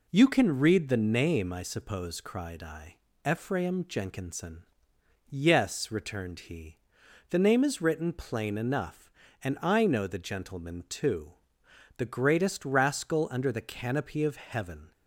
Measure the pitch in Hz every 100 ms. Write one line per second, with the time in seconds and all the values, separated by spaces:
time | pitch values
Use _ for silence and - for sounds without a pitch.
0 | _ 180 277 269 233 131 151 185 139 120
1 | 107 117 151 143 90 90 92 107 - 98
2 | 87 - - 95 85 82 82 78 80 _
3 | _ _ 139 165 - 185 180 185 170 -
4 | 95 - 90 - 87 82 - _ _ _
5 | _ _ _ 139 151 156 98 - - 110
6 | - 104 92 85 - 85 80 - _ _
7 | - - _ 175 202 240 285 - 160 160
8 | 170 160 - 120 107 104 117 135 90 -
9 | - _ - _ 135 139 165 214 214 120
10 | 98 95 - 98 90 90 85 87 - -
11 | 147 87 76 _ _ _ _ - - -
12 | 120 - 135 165 190 - 139 135 139 -
13 | - 160 160 127 131 113 - - 120 143
14 | - 151 151 - - 120 87 78 78 _